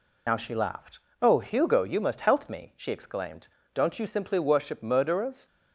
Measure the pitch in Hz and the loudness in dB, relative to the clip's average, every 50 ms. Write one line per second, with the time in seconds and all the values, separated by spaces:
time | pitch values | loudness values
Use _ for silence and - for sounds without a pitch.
0 | _ _ _ _ _ 117 113 117 - - 120 113 107 - - - _ - - - | _ _ _ _ _ -2 -2 -2 -2 -6 -2 -2 -2 -2 -2 -10 _ -20 -20 -20
1 | _ _ _ _ - 240 180 123 - - - 247 320 - 139 104 92 98 147 208 | _ _ _ _ 4 6 6 4 2 -2 0 0 2 4 4 2 2 0 -2 -2
2 | 214 135 - - - 208 247 294 - - 107 85 90 - _ _ - 131 123 - | -2 -2 -4 2 4 4 4 4 0 -10 -10 -12 -12 -16 _ _ -6 -6 -6 -6
3 | - - - 98 92 85 80 85 - _ _ _ _ _ _ 131 139 165 - - | -8 -8 -6 -6 -6 -6 -10 -14 -18 _ _ _ _ _ _ 0 0 0 0 -4
4 | 220 202 - 208 190 - 202 180 156 139 151 143 - - 151 - 110 110 123 131 | -8 -4 -4 -6 -4 -2 -2 0 2 2 2 2 2 -4 -10 -8 -2 0 2 2
5 | 139 147 170 190 220 269 254 - - _ _ _ _ _ | 2 2 -2 -2 -2 -6 -8 -12 -20 _ _ _ _ _